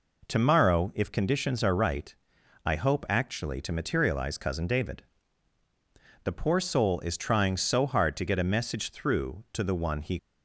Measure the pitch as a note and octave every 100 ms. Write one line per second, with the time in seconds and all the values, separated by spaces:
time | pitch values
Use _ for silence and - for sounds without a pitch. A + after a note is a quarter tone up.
0 | _ _ - A2 B2 E3 G#2+ E2+ F#2 -
1 | G#2 - G2 C#3 - B2 G#2+ F#2 G#2+ C#2+
2 | - _ _ _ _ _ - D#2 C3 C#3+
3 | - G#2+ - - D#2 C2 - E2 E2 E3
4 | C3 C#2 C2 - - C2+ F2 B2 G2+ -
5 | _ _ _ _ _ _ _ _ _ _
6 | - - - F#2 D3+ F3+ F3+ C#3 G#2 F2+
7 | F2 - - A2 G2 F#2 - B2 C#3 A#2+
8 | E2 - F#2+ F#2 F2+ G#2+ B2 A2+ - -
9 | D3 G2 C2 E2 - - G2 F2+ E2 D2+
10 | D2+ F2 _ _